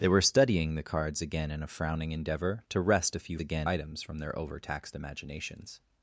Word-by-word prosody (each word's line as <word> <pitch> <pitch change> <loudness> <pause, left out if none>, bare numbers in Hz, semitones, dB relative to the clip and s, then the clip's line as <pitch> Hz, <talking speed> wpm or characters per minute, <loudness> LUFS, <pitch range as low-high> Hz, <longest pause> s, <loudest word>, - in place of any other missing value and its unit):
They 95 - +5
were 95 +2 +8
studying 95 -12 +6
the 80 - -3
cards 75 0 -2
again 80 -1 -3
in 75 0 -5
a 75 - -6
frowning 80 +1 -3
endeavor 80 +7 -2
to 95 - +1
wrest 100 -1 +4
a - - -3
few 85 - -7
again 80 0 -1
items 80 -3 -2
from 80 - -9
their 75 -1 -6
overtaxed - - -6
imaginations. - - -9
80 Hz, 200 wpm, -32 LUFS, 75-90 Hz, -, were